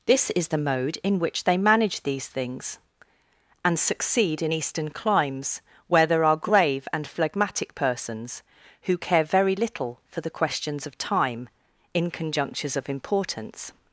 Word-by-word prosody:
This 265 +1 +5
is 175 -2 0
the 155 -3 -1
mode 135 +2 -1
in 195 0 +2
which 165 - -1
they 180 0 +3
manage 215 0 +4
these 135 -2 -3
things, 130 0 -6 0.8
and 175 -1 +3
succeed 170 -1 +1
in 160 -1 0
Eastern 160 -1 -2
climes, 140 -10 0 0.3
where 165 -2 +7
there 165 -1 +3
are 155 0 +5
grave 160 -7 +3
and 150 - -2
phlegmatic 170 +8 -2
persons 120 -3 -3 0.4
who 180 - +1
care 170 -2 +3
very 190 +3 +3
little 200 - -4
for 165 - -7
the 165 - -6
questions 150 -2 -2
of 140 - -14
time 125 -1 -1 0.4
in 175 0 0
conjunctures 150 -3 -3
of 140 0 -4
importance." 140 - -4
160 Hz, 150 wpm, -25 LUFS, 140-180 Hz, 0.8 s, where